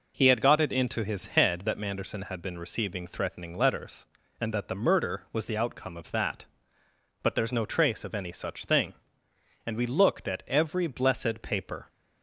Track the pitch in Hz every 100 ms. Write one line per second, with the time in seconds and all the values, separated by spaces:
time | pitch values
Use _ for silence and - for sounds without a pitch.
0 | _ - 131 120 135 151 147 123 131 -
1 | 104 101 - - 110 87 104 95 104 98
2 | 95 101 92 90 92 87 85 - 101 92
3 | 87 - 95 - 85 85 131 95 - -
4 | - _ _ _ 110 104 - 98 127 185
5 | 104 98 - 113 107 107 120 - - 85
6 | - 110 98 - - _ _ _ _ _
7 | _ _ - - 113 120 107 - 147 110
8 | 98 104 92 - 85 - - 156 87 -
9 | _ _ _ _ _ _ - 110 120 143
10 | 190 - - 92 - 139 160 180 170 120
11 | 131 127 117 104 - 101 - - - _
12 | _ _